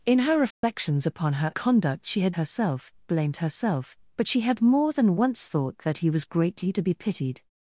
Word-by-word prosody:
In 245 +1 +4
her 310 +5 +3
reflections 220 - -1
upon 155 -2 -2
her 155 +3 -2
conduct 210 - +1
she 210 - +1
had 185 -2 0
herself 165 - -1
blamed 155 -4 -2
herself, 160 - -1 0.2
but 235 - -1
she 250 - +4
had 235 -1 -1
more 280 +6 +4
than 230 - +3
once 245 +4 +2
thought 135 -5 -3
that 155 -3 -3
he 170 -2 +1
was 155 -1 0
greatly 180 +3 -1
to 200 - 0
be 180 0 0
pitied. 155 - -5
180 Hz, 195 wpm, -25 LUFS, 155-235 Hz, 0.2 s, In